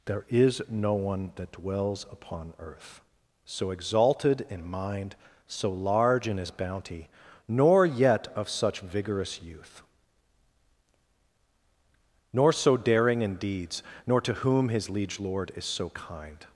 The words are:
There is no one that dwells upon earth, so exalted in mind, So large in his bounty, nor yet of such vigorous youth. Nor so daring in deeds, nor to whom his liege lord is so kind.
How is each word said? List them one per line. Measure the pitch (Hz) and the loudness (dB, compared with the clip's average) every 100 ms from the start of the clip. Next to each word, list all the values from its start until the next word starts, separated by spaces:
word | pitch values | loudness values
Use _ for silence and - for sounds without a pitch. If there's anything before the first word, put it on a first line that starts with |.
There | - 104 - | -4 -6 0
is | 120 131 123 - | 4 4 4 -6
no | 110 104 | -2 0
one | 104 98 95 95 | 0 -2 -4 -6
that | - 90 | -10 -14
dwells | - 95 98 101 98 - | -10 -6 -2 -2 -4 -10
upon | - - 82 82 - | -18 -12 -12 -12 -14
earth, | 80 73 - - _ _ _ _ | -16 -16 -20 -20 _ _ _ _
so | - - 95 | -16 -6 -6
exalted | 92 85 110 120 143 143 131 - | -6 0 4 4 4 0 0 -4
in | 90 | -10
mind, | 85 92 98 101 98 - - _ _ | -8 -6 -4 -6 -8 -12 -20 _ _
So | - 104 | -4 -4
large | 92 98 104 120 127 113 | -2 0 4 4 2 0
in | 98 | -4
his | 85 | -6
bounty, | - 92 95 - 85 78 _ - - - | -6 -6 -6 -10 -14 -16 _ -20 -20 -4
nor | 117 151 190 | 4 6 8
yet | 180 123 131 107 - | 6 4 4 4 0
of | - 104 | -8 -6
such | - 107 - | 0 0 -2
vigorous | 95 98 104 98 92 - | -6 -6 -4 -4 -6 -10
youth. | 82 78 - - _ _ _ _ _ _ _ _ _ _ _ _ _ _ _ _ _ _ _ _ _ _ _ _ _ | -14 -18 -20 -20 _ _ _ _ _ _ _ _ _ _ _ _ _ _ _ _ _ _ _ _ _ _ _ _ _
Nor | 120 147 | 4 4
so | 156 147 127 | 6 4 4
daring | 117 113 120 120 | 4 4 4 2
in | 107 | -2
deeds, | 92 101 95 87 - - - - | -2 -4 -6 -6 -10 -12 -12 0
nor | 123 | 0
to | - | 0
whom | 110 131 131 127 | -2 0 2 0
his | 113 98 | -2 -4
liege | 101 98 - | -6 -6 -6
lord | 98 95 90 | -6 -6 -6
is | - | -10
so | - - 87 | -8 -6 -8
kind. | - - 82 76 78 - | -10 -14 -14 -14 -18 -20